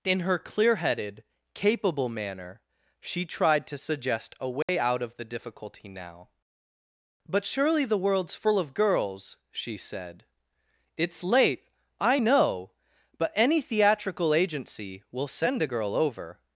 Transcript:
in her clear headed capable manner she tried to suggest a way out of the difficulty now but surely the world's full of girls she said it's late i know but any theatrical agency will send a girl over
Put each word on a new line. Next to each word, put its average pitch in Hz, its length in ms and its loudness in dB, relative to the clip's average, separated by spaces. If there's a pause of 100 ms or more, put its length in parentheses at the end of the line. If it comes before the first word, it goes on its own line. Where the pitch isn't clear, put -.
in 185 180 0
her 175 180 2
clear 220 380 2
headed 113 460 -2 (300)
capable 175 560 2
manner 98 520 -6 (380)
she - 260 -4
tried 156 420 2
to 143 100 -8
suggest 127 600 -4
a 131 100 -4
way 151 300 -2
out 123 220 0
of 117 140 -6
the 120 100 -10
difficulty 110 640 -12
now 90 420 -12 (960)
but 190 180 -2
surely 294 400 2
the 214 120 0
world's 190 380 0
full 214 220 2
of 151 160 0
girls 123 640 0 (140)
she - 260 -6
said 90 480 -8 (720)
it's 170 260 -4
late 190 440 2 (320)
i 254 200 2
know 185 560 2 (440)
but - 180 -2
any 277 260 4
theatrical 202 720 2
agency 135 800 -2
will 131 160 -4
send 247 340 -2
a 151 60 0
girl 110 300 -2
over 113 460 -2 (140)